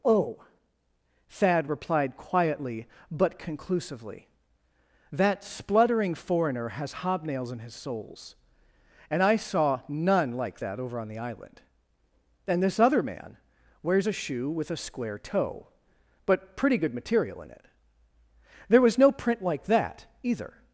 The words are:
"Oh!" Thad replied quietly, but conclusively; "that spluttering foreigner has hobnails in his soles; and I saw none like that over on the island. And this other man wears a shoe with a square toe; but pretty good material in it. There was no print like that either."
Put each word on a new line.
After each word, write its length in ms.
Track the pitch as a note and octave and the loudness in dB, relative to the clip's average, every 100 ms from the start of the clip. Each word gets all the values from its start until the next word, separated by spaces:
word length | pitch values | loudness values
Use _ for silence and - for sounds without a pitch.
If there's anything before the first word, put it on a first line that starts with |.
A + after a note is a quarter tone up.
"Oh!" 400 | C4 A3 C3+ - - _ _ _ _ _ _ _ _ | 4 2 2 -6 -18 _ _ _ _ _ _ _ _
Thad 400 | - G3 E3+ D3 | 0 2 2 0
replied 500 | D3 - D#3+ C#3 - | -6 0 0 0 -4
quietly, 720 | - F3+ E3 D3 C3 A2+ A2+ - - | -2 2 2 0 -6 -8 -10 -20 -12
but 260 | D#3 F3 - | 0 0 0
conclusively; 920 | - D3+ - F3+ - B2 A2 - _ _ _ _ _ _ _ _ _ | -10 -10 -4 -4 -4 -12 -12 -14 _ _ _ _ _ _ _ _ _
"that 320 | C#3+ G3+ F#3+ | 0 2 2
spluttering 720 | - - - G#3 A#3 A3+ G3 | -8 -14 2 4 4 2 0
foreigner 560 | D#3+ - F3 D#3+ B2 A#2 | -4 -2 0 0 -2 -6
has 260 | G#2+ C#3+ | -6 -8
hobnails 560 | - F#3 F#3 D#3 C3 B2 | -6 -4 -2 -4 -6 -6
in 80 | A#2+ | -10
his 120 | A#2 | -12
soles; 640 | - C#3+ A#2 G#2+ - - - _ _ _ _ _ _ - | -12 -8 -8 -10 -16 -20 -20 _ _ _ _ _ _ -4
and 140 | D#3+ | 2
I 140 | F#3+ A3 | 2 2
saw 440 | - F#3 D3 C3 - | 0 0 2 0 -4
none 440 | D3 F3 F#3+ C#3 | -2 2 2 2
like 260 | A#2+ A#2 - | -4 -6 -4
that 240 | A2 G#2 | -6 -6
over 180 | B2+ A#2 | -6 -6
on 80 | G#2+ | -8
the 120 | A2 | -8
island. 420 | A#2+ G#2+ - - _ _ _ _ _ _ _ _ | -8 -8 -14 -20 _ _ _ _ _ _ _ _
And 160 | - F3 | -2 0
this 180 | F#3+ G3 | 2 4
other 240 | A#3+ C4+ | 4 4
man 340 | C3+ E2+ F2+ - _ _ _ _ | -2 -8 -14 -20 _ _ _ _
wears 240 | D3+ F#3+ F#3+ | 0 0 0
a 60 | |
shoe 380 | F#3 - B2+ C3+ | -4 -6 -4 -4
with 180 | E3 D3+ | -4 -6
a 80 | E3 | -6
square 400 | - - A2+ G#2 | -8 -8 -6 -8
toe; 520 | - G3+ G#2+ - - _ _ _ _ _ | -4 -2 -2 -6 -16 _ _ _ _ _
but 320 | - F#3 - - | 0 0 0 -2
pretty 200 | C4+ A#3 | 2 2
good 160 | D3+ | 0
material 480 | A#2+ - A3+ A#2 F2 | -4 0 0 0 -6
in 100 | C#2+ | -14
it. 180 | A1+ _ _ _ _ _ _ _ _ _ - - | -18 _ _ _ _ _ _ _ _ _ -20 4
There 140 | A#3 | 6
was 180 | A#3+ B3 | 6 8
no 140 | C#4 | 6
print 280 | C#4 - A#3 | 6 -4 -2
like 240 | F#3 D3 - | -2 -2 2
that 400 | A3 G2 - - _ | 2 2 -8 -20 _
either." 320 | A#3+ F3+ F#2+ - _ | -4 -4 -6 -14 _